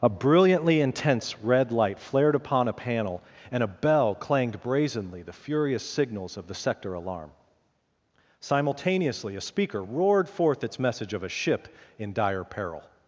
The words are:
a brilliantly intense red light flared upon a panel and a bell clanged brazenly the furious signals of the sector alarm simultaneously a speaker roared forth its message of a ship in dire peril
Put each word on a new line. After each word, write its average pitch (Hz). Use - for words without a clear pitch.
a 120
brilliantly 160
intense 131
red 123
light 107
flared 143
upon 135
a 107
panel 110
and 123
a 113
bell 120
clanged 123
brazenly 120
the 87
furious 143
signals 107
of 85
the 95
sector 101
alarm 85
simultaneously 143
a 98
speaker 165
roared 175
forth 156
its -
message 117
of 92
a 92
ship -
in 101
dire 98
peril 85